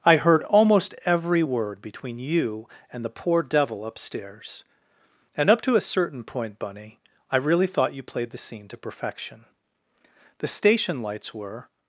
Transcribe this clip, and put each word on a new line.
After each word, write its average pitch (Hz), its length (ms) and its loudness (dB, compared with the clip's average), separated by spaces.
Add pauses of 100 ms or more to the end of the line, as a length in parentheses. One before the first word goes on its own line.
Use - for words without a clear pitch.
I 170 140 8
heard 160 260 4
almost 214 520 4 (100)
every 170 380 0
word 110 400 -2
between 117 360 -10
you 127 500 -4 (240)
and 120 120 -8
the 113 60 -4
poor 170 320 0
devil 127 420 0
upstairs. 107 800 -10 (720)
And 151 140 2
up 226 120 6
to 254 140 2
a 185 60 6
certain 160 420 -2
point, 113 340 -6
Bunny, 104 420 -10 (300)
I 135 60 0
really 160 300 2
thought 143 280 0
you 135 80 -10
played 120 280 -6
the - 80 -12
scene 104 320 -10
to - 80 -10
perfection." - 680 -10 (920)
The 156 100 -2
station 208 540 2
lights 107 320 -6
were 107 340 -10 (200)